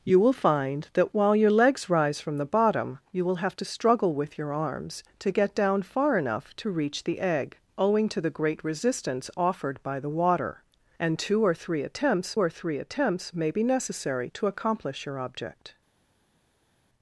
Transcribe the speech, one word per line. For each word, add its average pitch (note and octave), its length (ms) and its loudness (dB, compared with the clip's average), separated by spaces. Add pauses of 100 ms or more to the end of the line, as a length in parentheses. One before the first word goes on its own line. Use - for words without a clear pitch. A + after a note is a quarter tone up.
You F#3 160 6
will A#3+ 140 6
find D3 600 0
that - 200 2
while G#3 220 4
your G#3+ 160 6
legs A#3+ 360 4
rise D3+ 320 2
from D3 200 -6
the C#3+ 140 -4
bottom D3+ 440 2 (140)
you F#3 120 -4
will F3+ 120 0
have F3+ 220 -4
to G3 80 -6
struggle G#3+ 500 2
with C#3+ 200 -4
your D3 160 -6
arms D3+ 520 -6 (140)
to G3 140 -4
get G3+ 220 2
down G3 280 2
far C4 360 0
enough A#2 380 -2
to - 140 -6
reach D3 340 -2
the - 160 -4
"egg," D#3 380 -2 (180)
owing G#3+ 320 2
to G3+ 140 -4
the D#3 80 0
great D#3 340 -2
resistance D#3 720 -4
offered F3 480 -2
by C#3 160 -6
the D3 100 -6
water, D#3+ 540 0 (340)
and E3 200 0
two G#3+ 260 2
or F3 100 4
three D#3+ 280 -2
attempts G#3+ 580 -2
or F3 100 2
three D#3+ 280 -4
attempts F#3 580 -4
may D#3+ 160 0
be G#3 120 0
necessary D3+ 680 -2
to - 180 -4
accomplish G3 580 -4
your C#3 140 -6
object. - 560 -10 (1300)